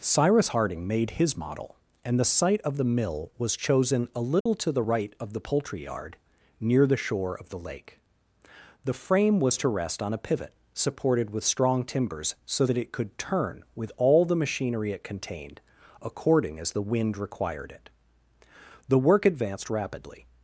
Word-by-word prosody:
Cyrus 215 Hz, +3 st, +5 dB
Harding 95 Hz, -7 st, -1 dB
made 110 Hz, +1 st, -1 dB
his 165 Hz, +1 st, +1 dB
model, 75 Hz, -2 st, -10 dB, 0.3 s
and 120 Hz, +1 st, 0 dB
the 125 Hz, -, +3 dB
site 185 Hz, -, +4 dB
of 145 Hz, -1 st, -4 dB
the 135 Hz, -, 0 dB
mill 115 Hz, -11 st, -2 dB
was 120 Hz, -3 st, -1 dB
chosen 130 Hz, -3 st, +2 dB
a 120 Hz, -, -3 dB
little 190 Hz, -, +1 dB
to 170 Hz, -5 st, -2 dB
the 130 Hz, -4 st, 0 dB
right 110 Hz, -3 st, -1 dB
of 115 Hz, -3 st, -10 dB
the 110 Hz, -, -6 dB
poultry 145 Hz, -, -3 dB
yard, 70 Hz, -1 st, -11 dB, 0.4 s
near 125 Hz, +5 st, +5 dB
the 135 Hz, 0 st, +3 dB
shore 95 Hz, -6 st, -3 dB
of -, -, -19 dB
the -, -, -9 dB
lake. -, -, -14 dB, 0.9 s
The 130 Hz, -, -2 dB
frame 195 Hz, +8 st, +3 dB
was 130 Hz, -1 st, +3 dB
to 140 Hz, -, +1 dB
rest 95 Hz, -7 st, -3 dB
on 105 Hz, +1 st, -3 dB
a -, -, -4 dB
pivot -, -, -4 dB, 0.2 s
supported 120 Hz, -5 st, 0 dB
with 110 Hz, 0 st, -5 dB
strong 130 Hz, -1 st, +3 dB
timbers, 105 Hz, -, -3 dB
so 140 Hz, -, +1 dB
that 130 Hz, -2 st, +3 dB
it 120 Hz, -, -4 dB
could 110 Hz, -5 st, -6 dB
turn -, -, -3 dB
with 115 Hz, -2 st, -8 dB
all 145 Hz, +7 st, +6 dB
the 175 Hz, 0 st, +1 dB
machinery 130 Hz, -9 st, -1 dB
it -, -, -9 dB
contained 85 Hz, -8 st, -10 dB, 0.4 s
according 155 Hz, -, +1 dB
as 85 Hz, +1 st, -3 dB
the 105 Hz, -, -2 dB
wind 110 Hz, 0 st, -2 dB
required 100 Hz, -1 st, -6 dB
it. -, -, -21 dB, 1.0 s
The 135 Hz, 0 st, +6 dB
work 190 Hz, +10 st, +5 dB
advanced 115 Hz, -, 0 dB
rapidly. 105 Hz, -, -7 dB
120 Hz, 180 wpm, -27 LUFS, 105-140 Hz, 1.0 s, all